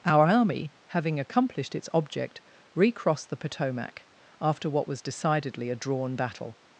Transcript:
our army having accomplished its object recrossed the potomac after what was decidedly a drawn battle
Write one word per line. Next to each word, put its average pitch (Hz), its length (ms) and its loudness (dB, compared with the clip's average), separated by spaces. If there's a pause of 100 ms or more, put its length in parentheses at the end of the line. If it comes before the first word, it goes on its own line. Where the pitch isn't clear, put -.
our 156 220 6
army 190 440 2 (160)
having 156 320 0
accomplished 240 560 -2
its - 180 -8
object 143 480 -2 (320)
recrossed 175 560 2
the - 80 -6
potomac - 680 -6 (360)
after 156 280 0
what 143 200 0
was 139 140 -6
decidedly 143 720 -2
a 123 60 -2
drawn 131 400 -4
battle 117 440 -6 (220)